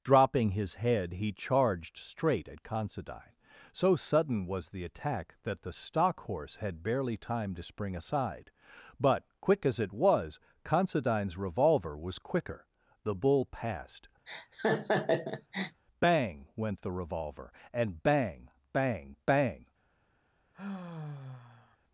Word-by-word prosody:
Dropping 135 -4 +7
his 100 -2 -3
head, 105 -4 +1
he 105 +4 -2
charged 105 -4 +1
straight - - -1
at - - -16
Considine. 110 -2 -7 0.4
So 185 0 +5
sudden 140 - +1
was 95 -3 -5
the 95 -3 -8
attack 85 - -5
that - - -4
the - - -9
stock - - +2
horse - - -8
had 95 -6 -6
barely 120 0 0
time 110 -3 -4
to 85 -1 -10
spring 95 +2 -7
aside; 85 -1 -3 0.5
but, - - +4
quick 195 +1 +4
as 135 -5 +2
it 105 -5 -1
was, 75 -1 +3 0.2
Considine's 120 - +1
revolver 95 -5 +3
was 85 +4 -7
quicker. - - -4 0.4
The 105 - -1
bull 135 +7 +4
passed, 110 -7 -8 1.9
bang! 120 - +3
went 110 -3 -4
the 100 - -5
revolver, 80 -4 -7 0.2
and 105 -10 -2
bang! 105 - +2 0.2
bang! 90 - -1
bang! 125 - +3
105 Hz, 120 wpm, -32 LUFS, 90-130 Hz, 1.9 s, Dropping